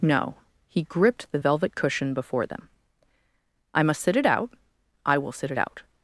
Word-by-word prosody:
No; 155 -6 +2 0.3
he 175 - -1
gripped 205 +10 +2
the 150 - -1
velvet 145 +1 +1
cushion 135 -1 0
before 130 -1 -2
them. - - -13 1.0
"I 155 - +4
must 155 -1 +2
sit 180 - +2
it 285 +1 +5
out. 235 -2 +2 0.5
I 145 - +5
will 140 - -3
sit - - -6
it - - -3
out." - - -3
155 Hz, 180 wpm, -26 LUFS, 145-180 Hz, 1.0 s, it